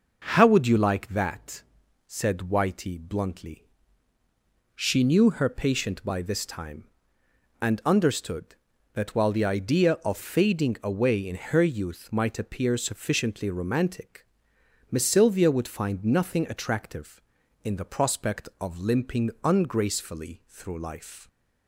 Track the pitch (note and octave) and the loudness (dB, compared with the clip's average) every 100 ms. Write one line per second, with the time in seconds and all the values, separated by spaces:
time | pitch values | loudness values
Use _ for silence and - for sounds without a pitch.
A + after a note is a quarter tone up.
0 | _ _ - E3 A3+ G#3 A#2+ A2+ G#2 G2 | _ _ -2 6 8 8 6 4 4 0
1 | - G2 F#2 - - - _ _ _ _ | -2 -2 -2 -6 -16 -18 _ _ _ _
2 | _ - A2 F#2 F#2 G2+ G2 - F#2+ E2+ | _ -4 -2 -2 0 0 0 -4 -10 -10
3 | E2 G#2 F#2+ F2 E2 D2+ _ _ _ _ | -6 -4 -4 -6 -14 -16 _ _ _ _
4 | _ _ _ _ _ _ _ - - C#3 | _ _ _ _ _ _ _ -8 0 2
5 | B2+ F3 A3+ D#3 C3 - C#3 C3 - F#2+ | 4 6 4 4 -2 0 -2 0 -4 -4
6 | - F#2 F2+ G2+ - - D#2 D2+ - _ | -4 -4 -4 -6 -6 -10 -12 -12 -18 _
7 | _ _ _ _ _ _ A2+ A2 D3+ G3 | _ _ _ _ _ _ -2 0 2 4
8 | D#3+ - - E2 - _ _ _ _ - | 4 0 -8 -10 -10 _ _ _ _ -6
9 | G#2 A2+ G#2+ G#2+ G2+ G2+ F#2+ E3 E3+ D#3+ | -4 0 0 2 0 -2 0 2 4 2
10 | - G2 - - G#3 E3+ C#3 G#2+ G#2 G2 | -4 -6 -2 0 2 2 -2 -2 -4 0
11 | B2+ G#2+ F#2+ F2+ - D#3 E3+ A2+ F#2 E2 | 2 0 -2 -10 0 2 2 0 -6 -8
12 | - A2 A2+ - A2 - B2 A#2+ - - | -6 -2 -2 -4 -10 -4 -2 -2 -4 -8
13 | - D3 A#2 - G#2 F2+ F2+ C3 F3+ - | -4 -2 -2 -4 -6 -4 -2 0 0 -4
14 | - - _ _ _ _ _ _ _ B2+ | -18 -20 _ _ _ _ _ _ _ -2
15 | - F#3+ A3+ F#3+ E3 C3+ A#2+ - G2+ F#2+ | 2 6 6 6 4 4 -4 -4 -4 0
16 | G#2+ D#3+ F3+ E3+ E3 - - A2 - - | 2 2 0 -4 -4 -6 -4 -6 -6 -14
17 | D2+ - _ _ _ _ A2+ F#2+ - - | -14 -20 _ _ _ _ -6 -4 -6 -2
18 | C3+ - A2+ G#2 - _ F#2+ E2+ G2+ B2 | -2 0 -4 -6 -10 _ -10 -4 0 0
19 | B2+ B2 A2+ - D#3 G3 D3+ A2+ G#2 - | 0 -2 -4 -2 0 0 2 0 -2 -4
20 | - E2 D#2+ E2+ _ - - E2+ E2 D#2 | -8 -12 -12 -16 _ -16 -10 -8 -8 -10
21 | - - - _ _ _ | -16 -20 -20 _ _ _